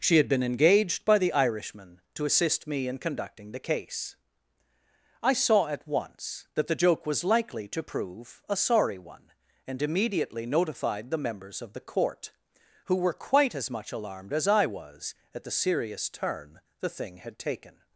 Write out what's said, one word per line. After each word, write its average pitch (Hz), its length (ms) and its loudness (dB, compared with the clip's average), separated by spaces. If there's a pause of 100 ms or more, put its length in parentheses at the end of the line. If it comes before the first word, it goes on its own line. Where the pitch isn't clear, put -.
She 170 160 4
had 139 100 6
been 127 140 2
engaged 160 640 2
by 214 140 6
the 185 120 2
Irishman 107 680 -2 (140)
to 147 100 -2
assist - 400 2
me 139 220 -2
in 127 100 -4
conducting 107 540 -6
the 135 80 -8
case! - 560 -4 (1040)
I 254 120 4
saw 208 340 4
at 147 200 -6
once - 680 -4
that 151 100 2
the 156 160 0
joke 175 240 4
was 151 180 0
likely 180 440 0
to 160 160 -6
prove 107 680 -6
a 202 60 2
sorry 147 420 2
one, 85 340 -16 (360)
and 131 140 -4
immediately 156 640 0
notified 127 640 0
the 151 140 -2
members 101 380 -6
of 107 120 -14
the - 100 -10
"court," - 480 -2 (540)
who 180 100 2
were 180 200 0
quite 277 400 2
as 131 160 -4
much 110 200 -8
alarmed 101 420 -8
as 151 140 0
I 202 200 4
was 78 480 -10 (180)
at 123 120 -10
the 127 120 -4
serious 123 540 -2
turn 80 500 -8 (180)
the - 120 -4
thing 92 260 -10
had 107 220 -12
taken. - 400 -8 (160)